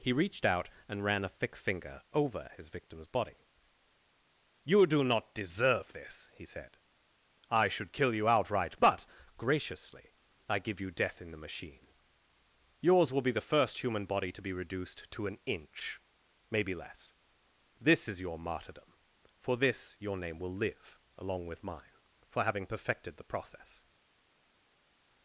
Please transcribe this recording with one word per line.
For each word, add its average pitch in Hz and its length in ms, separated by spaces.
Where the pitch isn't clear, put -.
He 127 120
reached 165 320
out 90 220
and 101 160
ran 101 200
a 92 60
thick - 260
finger 78 460
over 107 460
his 80 120
victim's 80 380
body. 110 280
"You 185 220
do 147 160
not 120 320
deserve 101 580
this," - 420
he - 120
said. - 320
"I 110 180
should 95 300
kill 127 180
you 107 140
outright 101 500
but, - 260
graciously, - 760
I 104 100
give 98 200
you 98 100
death 90 320
in 85 120
the 78 120
machine. - 440
Yours 170 320
will 135 100
be 123 120
the - 160
first 143 300
human 110 260
body 95 260
to 101 100
be 92 200
reduced 90 500
to 104 160
an 101 180
inch; - 560
maybe 104 260
less. - 380
This 151 260
is 95 140
your 85 180
martyrdom; - 560
for 123 200
this, 123 420
your 101 180
name 85 220
will 90 140
live, - 480
along 92 300
with 82 140
mine, 87 300
for 113 160
having 101 220
perfected - 500
the - 120
process." - 560